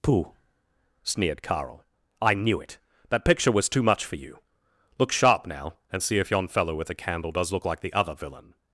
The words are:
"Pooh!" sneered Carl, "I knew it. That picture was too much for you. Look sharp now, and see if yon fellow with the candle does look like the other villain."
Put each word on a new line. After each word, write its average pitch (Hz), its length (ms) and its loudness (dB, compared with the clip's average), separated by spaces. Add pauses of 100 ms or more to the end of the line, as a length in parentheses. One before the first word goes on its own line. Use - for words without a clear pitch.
"Pooh!" 110 320 2 (680)
sneered 85 400 -2
Carl, - 400 -6 (380)
"I 110 120 4
knew 101 260 0
it. - 200 -16 (300)
That 117 160 0
picture 165 260 4
was 104 180 2
too 135 140 0
much 110 220 2
for - 100 -8
you. - 240 -14 (580)
Look - 140 2
sharp 123 340 4
now, 76 300 -8 (160)
and 92 100 -4
see - 160 0
if 98 140 0
yon 95 160 0
fellow 85 280 0
with 80 120 -4
the 87 80 -8
candle 85 360 -6
does 87 200 -2
look 92 160 -2
like 82 160 -2
the - 120 -8
other 98 200 0
villain." - 400 -14 (200)